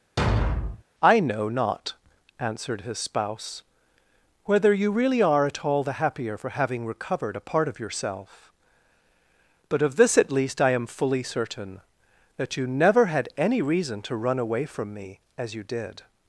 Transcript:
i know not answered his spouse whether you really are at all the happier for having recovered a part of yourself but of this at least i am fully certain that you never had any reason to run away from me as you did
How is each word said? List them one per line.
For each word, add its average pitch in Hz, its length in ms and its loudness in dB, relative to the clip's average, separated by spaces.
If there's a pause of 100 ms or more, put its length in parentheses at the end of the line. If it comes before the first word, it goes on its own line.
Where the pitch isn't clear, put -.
(1000)
i 202 180 8
know 110 280 0
not 113 460 -2 (460)
answered 113 420 -6
his 117 160 -8
spouse - 640 -6 (840)
whether 208 280 6
you 202 180 2
really 247 300 2
are 147 240 6
at - 180 -4
all 143 200 2
the 131 160 -6
happier 127 380 -2
for 117 160 -8
having 123 340 -2
recovered 113 500 -6
a 101 60 -8
part 156 260 -2
of 120 140 -8
yourself 98 720 -10 (1160)
but 147 120 0
of 143 160 0
this 240 200 6
at 226 140 4
least 135 300 0
i 131 100 4
am 120 160 0
fully 131 380 -2
certain 101 560 -8 (560)
that - 200 -6
you 131 80 -2
never 180 420 4
had 151 200 -2 (100)
any 214 240 2
reason 139 420 -2
to - 120 -6
run 123 240 0
away 117 280 -2
from 104 260 -8
me 98 260 -14 (180)
as 117 160 -8
you 110 120 -10
did 110 380 -8 (260)